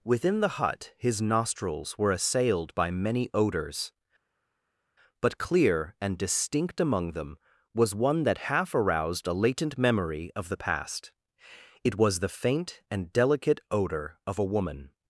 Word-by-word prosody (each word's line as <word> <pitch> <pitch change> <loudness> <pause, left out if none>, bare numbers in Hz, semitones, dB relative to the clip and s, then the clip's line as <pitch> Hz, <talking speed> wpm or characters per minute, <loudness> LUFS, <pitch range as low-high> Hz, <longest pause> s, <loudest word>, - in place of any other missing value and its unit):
Within 150 - +2
the 205 -4 +1
hut - - -2
his 120 -3 0
nostrils 110 +1 -1
were 105 -1 +2
assailed 100 -3 +2
by 85 - +1
many 110 +7 -1
odors; 105 -2 0 1.3
but - - +2
clear 80 +4 +2
and 100 -2 -2
distinct 150 - 0
among 95 - +1
them - - -9 0.4
was 115 -2 +4
one 140 +9 +2
that - - 0
half - - +1
aroused 80 +2 +1
a 85 - 0
latent 130 - 0
memory 90 -10 +1
of - - -7
the - - -3
past, - - -4 0.7
it - - +1
was 105 -5 +4
the 95 -2 -3
faint 150 +9 -1
and 95 -4 -5
delicate 145 +4 +3
odor 85 -6 -2
of 100 +2 -5
a 105 - +2
woman. 90 -9 -3
105 Hz, 145 wpm, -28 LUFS, 90-125 Hz, 1.3 s, was